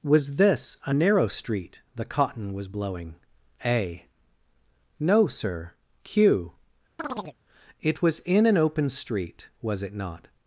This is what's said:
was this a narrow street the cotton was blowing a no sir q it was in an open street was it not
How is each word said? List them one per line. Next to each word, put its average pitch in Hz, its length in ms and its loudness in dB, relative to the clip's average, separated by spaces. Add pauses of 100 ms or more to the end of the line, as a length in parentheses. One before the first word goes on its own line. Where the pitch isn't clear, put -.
was 143 340 2
this 185 460 2
a 139 120 0
narrow 165 340 4
street - 540 -6 (140)
the 117 100 -6
cotton 117 480 -2
was 98 160 -6
blowing 92 460 -6 (500)
a 104 420 -2 (920)
no 185 300 4
sir 85 460 -6 (280)
q 143 520 2 (1300)
it 156 220 -2
was 165 160 0
in 196 260 2
an 214 140 6
open 156 320 2
street - 580 -6 (140)
was 104 180 -2
it 98 140 -8
not 90 320 -8 (200)